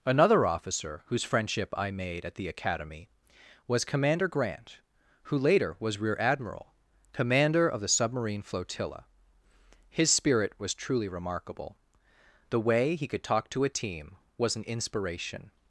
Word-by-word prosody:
Another - - +7
officer 75 -1 -4
whose 120 -1 -1
friendship 110 -5 -1
I 100 0 -2
made 90 -3 -7
at - - -8
the - - -7
Academy 80 +2 -6 0.6
was 120 -1 +1
Commander 150 +6 +2
Grant, 145 -6 -4 0.4
who 145 - -1
later 145 +8 +4
was 110 -2 -3
Rear 110 -1 -1
Admiral, - - -1 0.4
Commander 150 +7 +4
of 125 - -5
the 100 - -5
Submarine 115 -2 +2
Flotilla. 90 -3 -7 0.8
His 160 -1 +3
spirit - - +5
was - - -3
truly 120 -6 -2
remarkable. 90 -2 -8 0.7
The 120 - +1
way 120 +7 +3
he 150 -5 -5
could - - -5
talk 110 +1 0
to 130 - 0
a 140 - +3
team 90 - -6 0.2
was 120 -2 +2
an 110 - -8
inspiration. 100 -6 -5
115 Hz, 145 wpm, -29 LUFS, 95-135 Hz, 0.8 s, Another